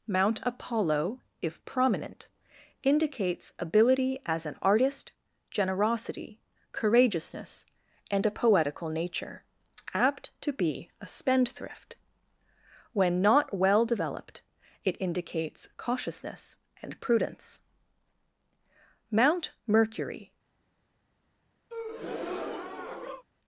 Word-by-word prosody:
Mount 200 Hz, +2 st, +2 dB
Apollo, 220 Hz, -, -1 dB, 0.2 s
if 165 Hz, -1 st, -5 dB
prominent, 255 Hz, 0 st, -1 dB, 0.5 s
indicates 275 Hz, -, +1 dB
ability 260 Hz, +9 st, +4 dB
as 165 Hz, -1 st, -1 dB
an 150 Hz, -, -5 dB
artist, 260 Hz, +8 st, +3 dB, 0.4 s
generosity, 210 Hz, +3 st, -1 dB, 0.3 s
courageousness, 220 Hz, -6 st, +3 dB, 0.4 s
and 200 Hz, 0 st, +1 dB
a 215 Hz, -, +3 dB
poetical 170 Hz, -8 st, +2 dB
nature, 165 Hz, +3 st, -5 dB, 0.5 s
apt -, -, +1 dB
to 295 Hz, -, 0 dB
be 170 Hz, -, -3 dB
a 205 Hz, -, -11 dB
spendthrift. 260 Hz, -1 st, 0 dB, 1.0 s
When 180 Hz, -4 st, +2 dB
not 215 Hz, +3 st, +5 dB
well 195 Hz, +4 st, +5 dB
developed, 195 Hz, -, -4 dB, 0.4 s
it -, -, 0 dB
indicates 170 Hz, -3 st, -1 dB
cautiousness 250 Hz, +1 st, -2 dB, 0.2 s
and -, -, -11 dB
prudence. 235 Hz, -2 st, 0 dB, 1.5 s
Mount 290 Hz, +10 st, +4 dB, 0.2 s
Mercury 220 Hz, +1 st, +1 dB
215 Hz, 80 wpm, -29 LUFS, 180-245 Hz, 1.5 s, not